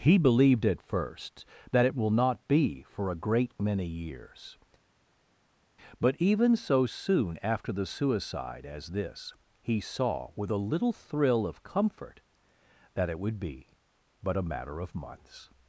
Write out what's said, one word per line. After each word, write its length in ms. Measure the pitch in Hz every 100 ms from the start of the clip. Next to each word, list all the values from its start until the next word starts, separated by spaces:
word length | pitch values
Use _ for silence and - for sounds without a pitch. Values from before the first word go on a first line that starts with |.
He 160 | 139 196
believed 480 | 139 120 139 120
at 160 | 104 87
first 640 | - 95 67 - - - - - -
that 140 | 123
it 100 | 123
will 160 | 135 110
not 360 | 110 127 120 -
be 360 | 147 127 65
for 280 | - - 98
a 60 | 85
great 340 | 104 117 123 -
many 260 | 101 98
years; 720 | 87 82 82 64 53 - - - _ _ _ _ _ _ _ _ _ _ _ _ - -
but 160 | 123 135
even 380 | 185 208 240 233
so 280 | - 135
soon 540 | 127 - - 185 95 82
after 300 | 104 113 -
the 140 | 98 95
suicide 800 | - 143 107 - 71 62 62 69
as 220 | 76 80
this, 440 | 95 90 - - - _ _
he 180 | - 110
saw 520 | - - 123 71 64 -
with 140 | 98
a 60 | 101
little 360 | 101 165 240
thrill 540 | - - 151 139 117 95
of 160 | -
comfort 580 | - 196 214 - - - _ _ _ _ _ _ _
that 140 | - 87
it 100 | 82
would 220 | 101 110
be 280 | 92 - - _ _ _ _ _
but 140 | 95 95
a 60 |
matter 380 | 85 67 65 76
of 140 | 90
months. 560 | 85 69 131 _ - - _